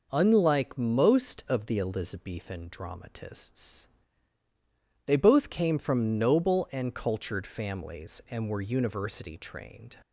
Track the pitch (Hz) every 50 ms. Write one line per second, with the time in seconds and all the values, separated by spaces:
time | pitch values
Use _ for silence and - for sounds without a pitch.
0 | _ _ - 147 180 214 226 214 175 160 147 143 131 - - 135 120 113 117 123
1 | 147 202 254 262 - - - - - - 135 113 107 - 117 101 92 92 95 95
2 | 87 - - 90 _ 98 87 87 - - 95 87 85 87 - - 95 87 90 -
3 | - - _ - - - - - - - _ - - - - - - _ _ _
4 | _ _ _ _ _ _ _ _ _ _ _ _ _ _ _ _ _ _ _ _
5 | _ - 143 143 143 208 269 294 - - - - 175 165 160 143 - - 135 123
6 | 113 110 110 107 113 123 143 165 170 190 185 185 180 - - 131 127 127 - -
7 | - 120 110 104 - - 110 98 92 - - - 107 101 98 95 76 78 82 78
8 | 80 - - - _ - 123 113 110 104 107 101 98 101 120 131 123 107 - 104
9 | 98 104 - - - 87 78 - - - - 67 50 - - - 110 117 - -
10 | _ _